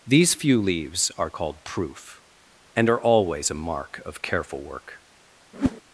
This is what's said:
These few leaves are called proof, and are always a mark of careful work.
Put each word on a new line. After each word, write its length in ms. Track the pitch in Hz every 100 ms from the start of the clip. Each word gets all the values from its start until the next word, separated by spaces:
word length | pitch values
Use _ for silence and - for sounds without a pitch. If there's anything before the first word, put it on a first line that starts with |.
These 280 | - 143 175
few 260 | - 147 123
leaves 520 | 98 82 71 82 -
are 140 | - 80
called 380 | - 80 71
proof, 580 | - - 80 67 - - _ _ _ _ _ -
and 120 | 113
are 140 | 120
always 480 | 120 113 90 73 71
a 40 |
mark 460 | 73 82 76 69 - -
of 160 | -
careful 400 | - 90 78 69
work. 400 | 71 65 - - _ _ _ _ _ - - - _